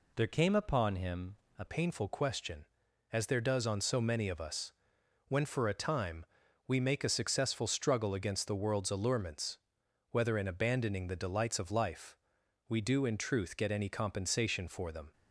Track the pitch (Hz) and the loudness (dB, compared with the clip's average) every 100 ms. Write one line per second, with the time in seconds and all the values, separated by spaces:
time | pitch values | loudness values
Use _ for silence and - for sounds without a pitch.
0 | _ - 113 - 175 208 202 131 107 95 | _ 0 0 4 4 4 4 4 4 2
1 | 90 87 92 101 _ - - - 170 - | -2 -2 -6 -10 _ -12 -6 -2 -2 0
2 | 202 - 139 - - 78 - _ _ _ | -4 0 -2 -2 -8 -12 -14 _ _ _
3 | _ 113 110 127 120 131 113 104 - 131 | _ -4 0 0 2 2 2 0 0 2
4 | 117 117 101 85 78 - - _ _ _ | 2 2 0 -2 -6 -8 -10 _ _ _
5 | _ _ _ 135 151 - 110 98 - 151 | _ _ _ 0 0 0 0 0 -2 -2
6 | 92 82 - _ _ _ - 131 127 143 | -2 -6 -14 _ _ _ 0 2 2 2
7 | - - 113 - 135 - 113 - - 127 | 0 0 0 0 0 0 -2 0 2 2
8 | 107 98 101 98 - 101 107 104 95 98 | 2 0 -2 -2 -2 -2 2 0 0 0
9 | 113 123 90 73 - - _ _ _ _ | 0 0 -2 -6 -8 -8 _ _ _ _
10 | _ 120 117 110 98 90 113 127 113 98 | _ 0 2 2 0 0 2 2 0 -2
11 | 90 90 95 101 117 - 90 107 101 - | -2 -2 -2 0 0 -2 0 0 0 -4
12 | - - _ _ _ _ _ 110 104 135 | -14 -20 _ _ _ _ _ -2 2 2
13 | 131 107 - 127 90 - 104 104 101 - | 2 0 0 0 0 -2 0 0 0 0
14 | 107 - 92 - 107 - 87 - 87 80 | -2 -2 0 0 2 0 -4 -6 -6 -6
15 | 76 _ _ | -14 _ _